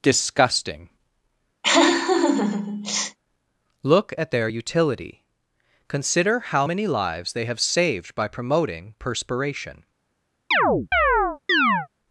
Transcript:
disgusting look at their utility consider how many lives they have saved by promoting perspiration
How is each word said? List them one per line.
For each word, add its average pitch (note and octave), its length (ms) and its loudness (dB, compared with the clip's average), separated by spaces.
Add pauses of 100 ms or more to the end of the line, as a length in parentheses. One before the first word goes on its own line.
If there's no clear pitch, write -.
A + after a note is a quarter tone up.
disgusting F#2+ 840 2 (3000)
look E3+ 340 4
at D#3+ 140 -4
their A#2 160 0
utility A#2 800 -2 (640)
consider F3 500 0
how C#3+ 300 0
many F#3+ 220 -2
lives F#2 440 -2
they A#2 140 -4
have A#2 160 -4
saved D3+ 540 -2
by G#2+ 120 -2
promoting A#2+ 720 -4
perspiration C3 880 -6 (2250)